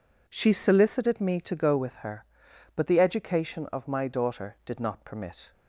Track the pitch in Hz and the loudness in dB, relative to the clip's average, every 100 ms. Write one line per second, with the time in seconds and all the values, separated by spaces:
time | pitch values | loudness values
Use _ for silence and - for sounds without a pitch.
0 | _ _ _ - 220 196 - 196 214 - | _ _ _ 0 2 4 4 6 4 2
1 | 240 226 190 180 - 160 151 143 127 - | -2 -2 -2 -2 -4 -2 2 2 -2 -8
2 | 110 107 _ _ _ - - - 156 175 | -10 -10 _ _ _ -20 -10 -6 2 4
3 | 180 214 - 170 160 - 147 131 131 135 | 4 2 -2 -2 -2 -8 -8 -8 -6 -4
4 | 135 127 120 - 98 - - 117 113 95 | -4 -2 -2 -4 -12 -12 -10 -6 -6 -6
5 | - 113 92 - - _ | -12 -10 -10 -12 -20 _